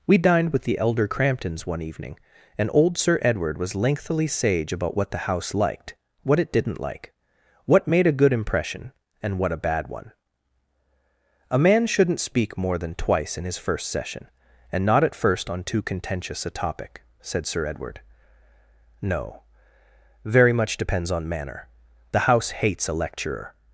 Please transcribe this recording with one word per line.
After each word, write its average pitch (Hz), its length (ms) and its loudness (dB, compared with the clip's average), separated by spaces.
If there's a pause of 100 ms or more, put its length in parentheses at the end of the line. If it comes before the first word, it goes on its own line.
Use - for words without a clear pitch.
We 196 100 8
dined 170 360 4
with 131 100 0
the 117 140 0
elder 113 300 2
Cramptons 127 580 -2
one 82 160 -4
evening, - 360 -10 (400)
and 104 160 0
old 170 240 4
Sir 170 240 2
Edward 85 380 0
was 92 180 -4
lengthily 147 520 0
sage 87 440 0
about 87 240 -2
what 101 160 0
the - 140 -6
House 90 280 -4
liked, 95 400 -2 (300)
what 147 160 4
it - 120 -4
didn't 110 280 0
like, - 320 -10 (540)
what 185 220 4
made 180 180 4
a 160 60 4
good 135 200 4
impression - 600 -4 (300)
and 98 160 -2
what 90 140 0
a 82 120 -6
bad 80 240 -2
one. 58 240 -12 (1400)
"A 127 80 2
man 208 280 6
shouldn't 175 340 2
speak - 360 -2
more 92 220 0
than 85 160 -6
twice 82 420 0
in 85 80 -6
his 90 140 -6
first - 320 -4
session, - 380 -6 (440)
and 95 140 0
not 120 180 4
at 143 120 -2
first 95 340 0
on 90 140 -6
too 107 180 -2
contentious - 640 -6
a 85 40 -4
topic," - 540 -8 (160)
said - 260 -4
Sir 80 200 -2
Edward. 69 340 -8 (1000)
"No." 82 400 -4 (800)
"Very 120 300 6
much 113 240 0
depends 90 340 -2
on 82 160 -2
manner. 76 400 -6 (440)
The 104 80 2
House 120 320 2
hates - 360 -2
a 82 60 -2
lecturer. 78 600 -6 (200)